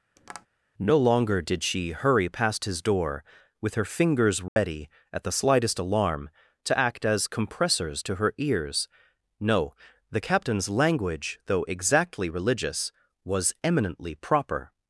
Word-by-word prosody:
No 155 - +5
longer 120 -6 +3
did 85 +2 -3
she 90 -2 -1
hurry 95 - +3
past 110 0 -1
his 90 -5 -4
door, 100 -4 0 0.4
with 110 - -3
her 110 - 0
fingers 115 - +2
ready, 85 -6 -2 0.2
at - - -7
the - - -4
slightest 125 -6 +3
alarm, 90 -6 -1 0.4
to - - +2
act 120 -3 +1
as 105 -3 +3
compressors 105 - 0
to 100 - -4
her 105 - +1
ears; 135 - -1 0.5
no, - - +1 0.4
the 110 - -2
captain's 120 - 0
language, 140 - 0
though - - +1
exactly 95 - +1
religious, 90 +8 -1 0.3
was 95 -1 +1
eminently 95 - -1
proper. 75 - -1
105 Hz, 135 wpm, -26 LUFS, 90-125 Hz, 0.5 s, No